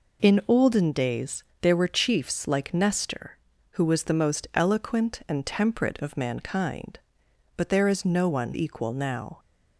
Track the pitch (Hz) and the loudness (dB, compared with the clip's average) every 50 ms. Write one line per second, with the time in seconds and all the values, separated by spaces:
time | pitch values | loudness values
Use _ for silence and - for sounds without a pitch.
0 | _ _ _ _ - 202 202 208 - - 233 247 262 262 226 214 175 156 143 135 | _ _ _ _ 6 6 6 6 4 4 4 6 6 6 6 4 2 2 2 0
1 | 131 127 120 117 123 143 - - - _ _ _ - 175 175 170 180 175 - - | 0 0 0 -4 -6 -8 -10 -14 -14 _ _ _ 2 4 4 4 2 0 0 -2
2 | - - 240 165 131 - - - - - 143 139 139 - - 175 196 208 202 - | 0 2 0 0 0 -4 -8 -6 -2 -2 -2 -2 -2 -2 0 0 0 2 0 -2
3 | - - - - - - - _ _ _ _ _ _ _ _ - 170 160 165 160 | -6 -6 -10 -12 -12 -18 -20 _ _ _ _ _ _ _ _ 0 2 2 2 0
4 | - - 160 160 156 151 151 - - - - - 170 190 208 214 - - - 226 | 2 0 0 2 2 0 0 -4 -8 -4 0 0 2 2 0 -2 -2 -2 -2 -2
5 | 226 233 - - - - 156 139 139 - - - 208 226 226 - - - - - | -2 -2 -4 -10 -8 -6 -6 -4 -4 -6 -2 0 0 0 0 0 -4 -4 -4 -6
6 | 143 147 - 147 127 120 117 120 - - - 190 185 143 135 - - - - - | -10 -6 -4 -4 -4 -4 -4 -8 -8 -6 -4 -4 -2 -2 -6 -8 -12 -14 -16 -20
7 | _ _ _ _ _ _ _ _ _ _ _ - 175 - 196 190 202 202 196 190 | _ _ _ _ _ _ _ _ _ _ _ -6 -2 0 2 2 2 2 0 0
8 | - 185 170 180 180 180 147 131 120 120 131 131 160 151 - - - 113 117 135 | 0 0 0 2 0 0 0 -2 -4 -4 -4 -4 -4 -6 -4 -6 -6 -6 -4 -4
9 | 143 135 127 117 107 - - - _ _ _ _ _ _ _ | -4 -6 -6 -6 -8 -12 -14 -18 _ _ _ _ _ _ _